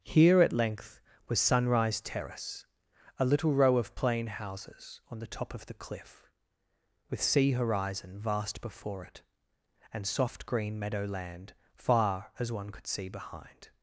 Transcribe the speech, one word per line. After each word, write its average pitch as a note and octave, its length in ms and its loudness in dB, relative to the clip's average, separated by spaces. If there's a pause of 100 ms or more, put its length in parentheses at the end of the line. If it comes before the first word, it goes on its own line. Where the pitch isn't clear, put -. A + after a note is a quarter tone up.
Here F3 380 8
at - 120 6
length A2+ 460 -2 (300)
was A#2 100 0
Sunrise B2 600 2
Terrace, - 640 -10 (540)
a C3+ 60 4
little D3 280 2
row C3+ 240 6
of A#2 180 -2
plain A#2 340 0
houses G2 840 -10
on A#2 100 -8
the A2 80 -8
top - 260 -8
of A2+ 120 -10
the - 80 -12
cliff, - 580 -14 (800)
with A#2 120 -6
sea C#3 300 4
horizon G2 680 -2
vast G#2 420 -2
before G2+ 420 -8
it, - 200 -18 (720)
and G#2 140 -6
soft - 380 -2
green G#2+ 340 -2
meadow G#2 260 -2
land F#2 480 -8 (220)
far G#2 640 2
as A#2+ 120 -2
one G#2 200 -6
could - 160 -14
see F#2+ 220 -6
behind. E2+ 600 -14 (140)